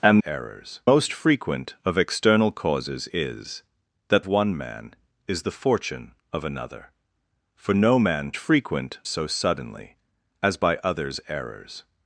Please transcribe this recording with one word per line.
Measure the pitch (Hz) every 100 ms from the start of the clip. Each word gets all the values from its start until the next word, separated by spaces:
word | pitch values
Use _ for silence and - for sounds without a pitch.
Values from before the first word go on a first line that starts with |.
And | 107 107 80
errors | 71 58 50 - - -
most | 143 -
frequent | - 160 147 - 67 67 -
of | 95 87
external | 87 - 110 110 107
causes | - 87 69 65 65 -
is, | 87 67 55 52 - _ _ _ _ _
that | 101
one | 95 202 208 78
man, | 62 55 55 _ _ _ -
is | 87
the | 98
fortune | - 135 113 - 64 58 _ _
of | 80
another. | 76 69 62 60 - _ _ _ _ _ _ _
For | -
no | 98 107 127
man | 101 76 71 -
frequent | - 151 - 73 65 - -
so | - 78
suddenly, | - 92 85 58 53 52 _ _ _ _ _
as | 101 90
by | 87 85
others' | 95 82 69 67 -
errors. | 73 60 50 50 - _ _